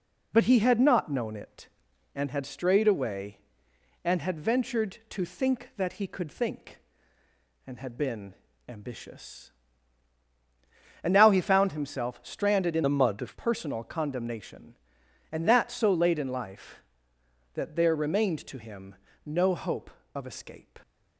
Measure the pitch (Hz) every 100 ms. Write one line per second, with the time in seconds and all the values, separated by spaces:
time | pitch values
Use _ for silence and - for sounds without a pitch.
0 | _ _ _ 226 190 247 233 226 277 233
1 | - 139 110 107 101 - - _ _ _
2 | _ 139 143 139 139 - 180 196 220 175
3 | 123 98 101 - _ _ _ _ _ _
4 | 170 180 156 160 160 254 240 233 214 -
5 | _ - 175 - 262 254 - - 185 -
6 | 196 - 160 - 226 - - - _ _
7 | _ _ _ _ _ _ - 123 135 120
8 | 139 110 101 - _ _ - 107 107 113
9 | - - - - - _ _ _ _ _
10 | _ _ _ _ _ _ _ _ _ -
11 | 165 190 214 190 170 190 196 151 143 139
12 | 120 - - - 202 202 175 160 143 143
13 | 123 104 117 - 233 - 151 117 117 165
14 | 147 127 117 117 - - 120 - _ _
15 | _ _ _ 160 165 240 - - 214 175
16 | 175 156 135 127 101 98 - - _ _
17 | _ _ _ _ _ - 135 151 170 151
18 | 151 196 214 156 - 127 113 101 95 -
19 | _ _ - 160 190 160 175 127 - -
20 | _ 139 127 - - - _ - _ _
21 | _